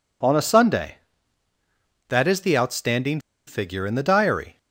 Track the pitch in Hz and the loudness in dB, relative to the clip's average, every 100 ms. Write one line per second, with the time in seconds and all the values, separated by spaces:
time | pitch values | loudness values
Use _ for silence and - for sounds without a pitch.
0 | _ _ 127 151 - 220 233 113 76 - | _ _ 0 0 4 4 4 0 -6 -16
1 | _ _ _ _ _ _ _ _ _ _ | _ _ _ _ _ _ _ _ _ _
2 | _ 123 147 190 196 135 123 - - 120 | _ 0 0 -2 0 0 0 -4 -2 -2
3 | 131 151 - _ - - 95 95 98 120 | -2 -6 -8 _ -12 -8 -6 -6 -4 -2
4 | 139 196 202 95 - _ _ | 2 2 2 -2 -6 _ _